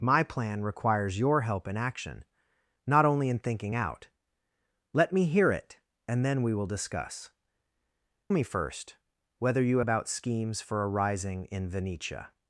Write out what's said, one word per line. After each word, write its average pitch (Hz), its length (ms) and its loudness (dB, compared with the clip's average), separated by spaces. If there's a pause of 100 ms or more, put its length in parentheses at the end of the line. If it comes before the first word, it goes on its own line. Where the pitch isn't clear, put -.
My 139 200 4
plan 107 400 -4
requires 104 560 0
your 139 220 4
help 107 260 -2
in 95 100 -6
action, 110 480 -8 (640)
not 151 180 6
only 143 240 2
in 120 80 0
thinking 107 380 -4
out." 101 340 -4 (880)
"Let 160 180 4
me 185 140 2
hear 165 260 4
it - 240 -6 (320)
and 123 160 2
then 135 180 2
we 117 120 2
will 101 120 0
discuss." - 680 -8 (1000)
"Me 170 120 4
first - 540 -6 (400)
whether 127 260 2
you 123 180 2
about 113 300 0
schemes 113 500 -4
for 104 240 -2
a 101 60 0
rising 98 560 0
in 95 240 -4
Venetia." 90 640 -6 (160)